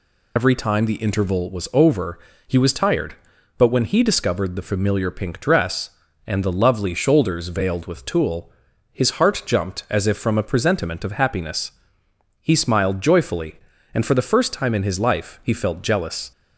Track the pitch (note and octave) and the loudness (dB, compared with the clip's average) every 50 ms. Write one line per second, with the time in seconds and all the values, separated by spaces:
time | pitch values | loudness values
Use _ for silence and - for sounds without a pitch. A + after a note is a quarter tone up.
0 | _ _ _ _ _ _ _ A#2 A#2 C3 B2+ - - A2+ G#2 G#2+ A2+ A2 G#2+ - | _ _ _ _ _ _ _ 2 4 4 2 4 0 0 2 2 2 0 -2 -2
1 | A2 G#2+ F#2+ G#2+ G2+ F2+ G2 F2+ F2 F#2 F#2+ F2+ - - - C3 D#3+ E3 B2 F#2+ | -2 0 0 0 0 0 0 -2 -2 -4 -6 -8 -8 0 4 6 6 6 4 2
2 | E2+ E2+ E2+ - - - _ _ _ - - B2+ B2+ C3+ - - - G#3 F3+ D#2+ | -4 -6 -8 -14 -18 -20 _ _ _ 0 2 4 4 2 2 2 0 0 0 0
3 | D#2+ E2 - - _ _ _ _ _ _ _ _ B2 A#2 A#2+ B2 A#2 A2 - A3 | -2 -8 -12 -18 _ _ _ _ _ _ _ _ 4 4 4 2 0 2 2 2
4 | A#3+ A#3 - - - G2 F2+ F#2 G2 F#2 F2+ F2+ - - G2+ F#2 G2 G2+ G2 G2 | 2 2 0 0 0 -2 -2 0 -2 -4 -4 -8 -6 -4 -4 0 0 0 0 0
5 | F#2 F2+ - - G#2 F2 E2+ - - C#3 D#3+ C#3 F2+ F2+ - - - - _ _ | -2 -4 -4 -6 -8 -8 -8 -6 0 2 2 2 2 -2 -6 -8 -10 -12 _ _
6 | _ _ _ _ _ - - G2 F#2 F#2+ F2 F#2 A2 B2+ B2+ G#2+ G2+ F#2 E2+ - | _ _ _ _ _ -4 -4 -2 -2 -2 0 4 2 2 2 2 -4 -4 -4 -2
7 | - C#3 C#3 D#3 B2 G2 E2+ E2+ E2+ F2+ F2 F#2+ F#2 F#2 F2 F2 - - E2+ - | 0 2 4 4 4 2 -2 -6 -8 -6 -4 -2 -2 -2 -2 -4 -6 -10 -12 -10
8 | - - - E2+ D3+ F2+ E2 E2+ - - _ _ _ _ _ _ _ _ _ - | -10 -4 -2 -2 0 0 -4 -6 -8 -12 _ _ _ _ _ _ _ _ _ -2
9 | C3 - - - D#3+ G3 G#3 - - - A#2+ G2 E2 F#2 - - - _ - G#2+ | -2 -2 2 2 2 2 2 -2 -4 0 0 0 0 -2 -8 -12 -8 _ -2 0
10 | F#2+ G#2+ G2+ - - A#2 G#2+ G#2+ G#2 - - A#2+ A#2+ E3 F#3+ F3+ - E2+ E2 E2+ | 0 0 -2 0 -2 0 0 0 0 0 0 0 2 2 0 0 -2 -6 -6 -6
11 | - G2 G#2 - C3+ B2+ - F#2+ E2 D#2 - - - - _ _ _ _ _ _ | -8 -8 -2 -2 -2 0 0 -4 -6 -4 -6 -8 -8 -10 _ _ _ _ _ _
12 | _ _ _ _ _ _ _ _ _ - E3 D#3 - - A2+ G#2 G2 F#2+ F#2+ F#2+ | _ _ _ _ _ _ _ _ _ 0 0 2 2 2 2 2 2 0 -2 0
13 | F#2+ D3 F3+ F3 - - F2+ E2+ D#2+ D#2+ - - - _ _ _ _ _ - A#2+ | 2 4 4 4 2 0 -6 -6 -6 -10 -12 -18 -20 _ _ _ _ _ -4 -4
14 | A#2 - C#3 B2+ - - - A#3+ B3 - - - C3+ B2 A2+ G2+ F#2 G#2 F2+ F#2 | 0 2 2 0 2 2 2 2 2 0 -4 -4 -2 -2 0 0 0 -2 -2 0
15 | G#2+ B2 G#2 E2 - - - - _ - A2 - - F#2+ D#2+ F2 - - G#2+ G2 | 0 0 0 -2 -4 -12 -20 -8 _ -4 -2 0 -2 -4 -4 -4 -2 -2 -2 -2
16 | E2+ D#2+ - - - - _ _ _ _ _ | -2 -6 -8 -12 -12 -14 _ _ _ _ _